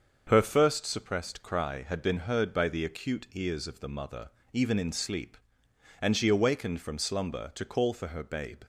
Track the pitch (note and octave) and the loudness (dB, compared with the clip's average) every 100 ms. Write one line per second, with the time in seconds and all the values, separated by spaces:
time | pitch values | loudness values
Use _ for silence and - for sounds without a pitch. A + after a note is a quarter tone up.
0 | _ _ - A2 - C#3+ D3+ - - - | _ _ 4 4 6 4 4 4 -6 -8
1 | - F#2 - - - F2+ D2+ C2+ C2 F2 | -4 -6 -4 -14 -4 -2 -2 -6 -6 0
2 | F#2+ F2+ F2+ A#2+ G2+ F2+ E2+ E2 D#2+ - | 0 0 0 0 0 2 0 0 -4 -4
3 | - B2 - F#2+ F2+ D#2 D2+ - C#2+ C#2+ | -4 -4 -6 -4 -2 -2 -6 -10 -8 -8
4 | C#2 B1 A1+ _ _ A#2+ A#2+ G#2 F2 - | -8 -10 -14 _ _ 0 2 2 0 -4
5 | - F#2 B1 - _ _ _ _ - - | -4 -4 -6 -18 _ _ _ _ -20 -2
6 | G2+ G#2+ A2 G2+ A#2 C#3+ F#2 E2+ - D2+ | 0 4 4 6 4 2 -2 -6 -6 -6
7 | - G2 F#2 C2 A1+ - F#2+ - A#2+ A#2 | -2 -2 -2 -6 -10 -10 -4 0 0 0
8 | E2 E2 D2 D#2 C2+ - | -8 -8 -6 -6 -6 -10